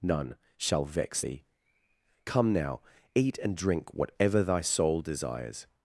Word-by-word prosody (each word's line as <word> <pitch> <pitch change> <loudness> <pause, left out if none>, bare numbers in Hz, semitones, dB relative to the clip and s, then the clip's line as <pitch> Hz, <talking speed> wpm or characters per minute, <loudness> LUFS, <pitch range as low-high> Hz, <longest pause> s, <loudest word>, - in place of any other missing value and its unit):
None 75 -9 -1 0.2
shall 75 - +2
vex 70 +2 -2
thee. 65 +2 -3 0.8
Come 120 -4 +4
now, 75 -9 -1 0.3
eat 130 +2 +3
and 100 -3 -2
drink 85 -4 -1
whatever 100 +1 +3
thy 90 -2 +1
soul 80 -1 +3
desires." 60 -6 -6
85 Hz, 135 wpm, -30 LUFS, 70-100 Hz, 0.8 s, Come